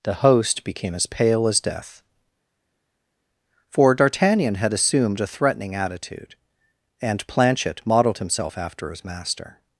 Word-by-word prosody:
The 100 - -3
host 125 -5 +3
became 90 -3 -7
as 90 - +1
pale 115 -1 +1
as 105 -1 +4
death; - - -9 1.7
for 135 -2 +5
D'Artagnan 160 - +2
had 105 +2 -2
assumed 105 -1 +2
a 100 - -3
threatening 100 -7 -2
attitude, 95 -2 -8 0.6
and 105 -5 -4
Planchet 130 0 +1
modeled 115 -1 +3
himself 90 -2 -4
after - - -9
his - - -15
master. 90 -5 -8
110 Hz, 130 wpm, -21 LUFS, 100-130 Hz, 1.7 s, for